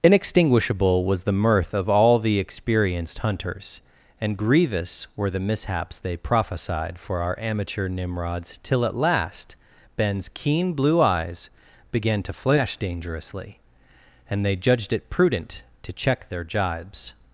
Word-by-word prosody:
Inextinguishable 120 - +5
was 95 -2 0
the 100 - 0
mirth 100 -2 +3
of 95 -3 -1
all 110 +4 +7
the 110 -3 +1
experienced 95 -5 -1
hunters, 105 -5 -4 0.4
and 105 -1 -2
grievous 105 - +2
were 100 -1 -1
the 95 0 -4
mishaps 105 +3 -2
they 90 -2 -5
prophesied 80 0 -1
for 90 -1 -5
our 85 +1 -2
amateur 105 -3 -3
Nimrods 90 -2 -5
till 125 -3 +1
at 110 - -2
last - - 0 0.4
Ben's 100 -4 0
keen 160 - 0
blue 155 +2 +3
eyes 85 - +1 0.4
began 110 -4 0
to - - -7
flash 135 -2 +2
dangerously, 85 -4 -7 0.7
and 100 0 -1
they 100 -1 +2
judged 110 +3 +2
it - - -4
prudent 175 - +1 0.2
to - - -9
check - - -1
their 85 -1 -6
jibes. 85 - -3
100 Hz, 140 wpm, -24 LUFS, 90-115 Hz, 0.7 s, all